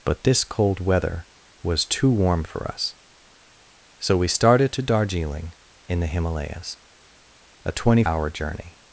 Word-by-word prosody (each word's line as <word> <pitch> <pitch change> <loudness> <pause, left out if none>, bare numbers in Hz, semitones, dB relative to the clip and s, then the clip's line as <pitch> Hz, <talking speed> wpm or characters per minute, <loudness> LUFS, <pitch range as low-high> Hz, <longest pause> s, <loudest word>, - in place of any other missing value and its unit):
But - - -2
this 130 -2 +5
cold 100 -3 0
weather 90 -2 -1 0.4
was 85 -1 +1
too 135 +7 +3
warm 90 -7 +2
for - - -9
us; - - -3 1.0
so 95 - +2
we 90 0 +1
started 125 +9 +5
to - - -3
Darjeeling, 85 - -2 0.3
in 90 -1 -2
the 85 - -1
Himalayas 80 -6 -5 0.9
a - - -4
twenty 115 -1 +4
hour 80 -2 -1
journey. 80 +2 -9
90 Hz, 140 wpm, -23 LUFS, 80-105 Hz, 1.0 s, this